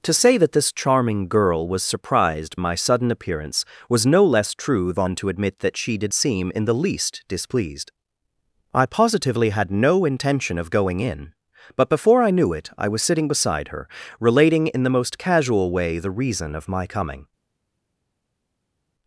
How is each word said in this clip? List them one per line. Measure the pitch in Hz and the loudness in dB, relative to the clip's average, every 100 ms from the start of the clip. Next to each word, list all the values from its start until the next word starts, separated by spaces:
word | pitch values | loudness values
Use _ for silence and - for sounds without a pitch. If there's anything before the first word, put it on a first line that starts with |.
To | - | 0
say | 156 247 247 | 4 4 6
that | 156 | 4
this | 147 - | 2 0
charming | - 139 131 120 104 90 | -2 0 2 2 -2 0
girl | 107 98 82 87 | 2 2 0 -2
was | 92 | -4
surprised | - 110 - 127 87 78 80 - | -4 -6 -2 0 2 -2 -8 -6
my | 87 | -4
sudden | 85 - 123 120 | -2 0 0 0
appearance | 92 - 78 76 - - - - | -4 -6 -6 -6 -8 -8 -16 -2
was | 120 | 0
no | 120 170 | 4 4
less | 202 113 101 | 4 4 0
true | - - 113 90 | -6 -2 0 0
than | 90 92 90 | 0 -2 -2
to | 98 | -4
admit | 90 101 _ | -2 -4 _
that | 98 - | -4 -4
she | - 107 | -6 -4
did | 101 | -4
seem | - 147 98 90 110 | -2 -2 -2 -2 -2
in | 107 | -2
the | 117 | 0
least | 180 117 - - _ | -2 -4 -6 -8 _
displeased. | 90 - 127 85 69 - _ _ _ _ _ _ _ _ | -8 -4 -4 -4 -8 -16 _ _ _ _ _ _ _ _
I | - 131 | 0 0
positively | - 226 220 139 117 113 | 2 2 2 0 0 0
had | 101 92 | 0 -2
no | 98 131 185 | 2 2 2
intention | 165 131 139 139 - 85 | 0 -2 0 -2 -2 -6
of | 82 | -2
going | 110 95 90 | 0 0 -2
in, | 120 76 71 _ _ _ - - | -4 -6 -12 _ _ _ -10 -2
but | 131 | 0
before | 151 214 247 | 2 4 4
I | 226 | 4
knew | 185 117 | 2 2
it | 78 - - | -2 -10 -6
I | 101 | -4
was | 110 | -2
sitting | - 160 151 | 0 0 0
beside | - 117 76 71 | -2 0 -2 -6
her, | 73 64 - - - | -12 -14 -18 -18 0
relating | 113 123 160 160 160 | 2 6 6 4 0
in | 131 | 0
the | 127 | 2
most | 127 123 - | 2 0 -6
casual | 185 170 127 104 92 | 0 2 2 0 2
way | 90 85 82 | 0 -2 -2
the | 95 | -4
reason | 95 135 92 78 78 | -4 -4 -4 -6 -8
of | - | -6
my | 92 90 | -6 -6
coming. | 107 82 65 69 _ _ _ _ _ _ _ _ _ _ _ _ _ _ _ _ _ | -6 -6 -8 -18 _ _ _ _ _ _ _ _ _ _ _ _ _ _ _ _ _